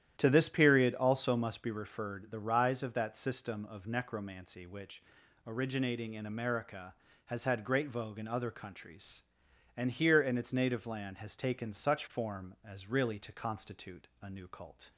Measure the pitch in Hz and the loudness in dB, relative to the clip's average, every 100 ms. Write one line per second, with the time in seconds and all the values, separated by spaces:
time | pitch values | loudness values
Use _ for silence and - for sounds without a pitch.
0 | _ - 139 147 - - 151 135 123 107 | _ 4 6 8 6 6 8 8 6 4
1 | 131 131 - 120 117 - 117 107 104 - | 4 4 2 0 0 -4 -6 -6 -8 -6
2 | 104 98 104 110 104 117 127 131 131 120 | -6 -8 -10 -8 2 4 4 2 -2 -2
3 | 110 - 135 123 - 107 104 107 95 120 | -2 -2 -4 -4 -6 -6 -8 -10 -4 -4
4 | 123 113 98 92 92 92 87 101 98 - | -2 -6 -6 -10 -12 -14 -12 -12 -12 -16
5 | _ - _ _ 117 113 131 131 127 117 | _ -20 _ _ -8 -2 0 0 0 -2
6 | 113 110 107 110 120 117 - 98 92 - | -6 -8 -6 -2 0 0 -2 -12 -12 -16
7 | _ _ - 120 131 120 104 131 151 120 | _ _ -8 -2 0 0 2 0 0 -4
8 | 110 104 110 120 120 - 104 92 95 82 | -6 -6 -4 -2 -4 -6 -12 -12 -18 -14
9 | - - _ _ _ _ _ - 127 117 | -12 -12 _ _ _ _ _ -2 -2 4
10 | 165 156 135 123 - 127 127 120 117 110 | 8 8 8 2 2 2 2 2 -2 -6
11 | 98 95 104 - 131 127 113 101 - 147 | -6 -8 -10 -2 -2 -2 -4 -2 0 0
12 | - - 110 98 92 - 104 98 95 131 | -2 -4 -4 -4 -10 -14 -14 -14 -2 0
13 | 123 104 - - 117 110 - 98 - 90 | 2 -2 -10 -6 -4 -4 -8 -10 -12 -12
14 | - _ 101 98 90 - 85 - - | -18 _ -12 -10 -12 -14 -16 -16 -20